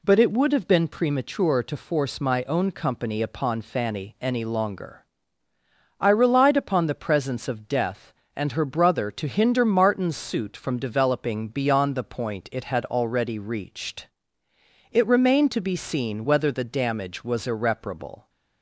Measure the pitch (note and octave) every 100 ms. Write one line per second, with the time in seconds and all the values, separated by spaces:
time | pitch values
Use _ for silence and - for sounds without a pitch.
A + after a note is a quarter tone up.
0 | - G3 A#3 G#3+ C#4 C4+ F3 F3 E3 -
1 | E3 C#3+ A#2+ - E3+ B2+ A#2 C#3+ - D#3+
2 | C#3 - C#3 B2+ B2+ E3 F#3+ - D3 A#2+
3 | A#2 G#2+ A2 - B2+ A2+ - C3 A#2+ G#2
4 | G2 _ C3 B2 A2+ A2+ G#2+ F#2+ - -
5 | _ _ _ _ _ _ _ _ _ _
6 | G3 G#3+ B3 B3+ C4+ C#4 - F#3+ D#3+ C#3+
7 | - D3 C3 A#2+ - A2 G#2+ C3+ F#2+ G2+
8 | - _ _ - D3 C#3 C#3+ D#3 F3 D3
9 | G#2 - C#3+ F#3+ A#3 B3 A#3 F#3+ F#3+ G3
10 | F3+ D3+ - D#3 G#2 - - B2 B2 C3+
11 | C3 B2 B2 G#2+ A2 C#3 C#3 C#3 C#3+ C3
12 | A2+ - A2+ G2 - C3 - B2 A#2 B2
13 | A#2 B2 A#2 A2 G2+ A2+ - - - -
14 | - _ _ _ _ _ _ _ _ A#3
15 | G#3+ B3 B3+ C#4 D4 A3+ F#3 F3+ - D3+
16 | A#2 G#2 A#2+ D3 D3 C3 A#2+ C#3 A#2+ A2
17 | F#2+ F2 A#2+ A#2 B2 A2 A#2 G#2+ G#2+ E2
18 | C#2 - _ _ _ _